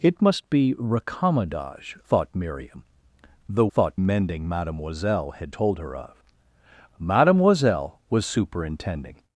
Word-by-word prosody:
It 170 +1 +4
must 200 -3 +3
be 135 -3 +3
raccommodage 115 - -3
thought - - 0
Miriam 80 -9 -8 0.6
the 110 +2 +2
thought 100 - 0
mending 95 -4 -1
Mademoiselle 80 +1 -3
had 80 -2 -13
told 100 -2 -1
her 80 - -10
of. - - -15 0.8
Mademoiselle 140 - +4
was 115 -2 +1
superintending. 80 - -5
95 Hz, 110 wpm, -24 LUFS, 80-120 Hz, 0.8 s, It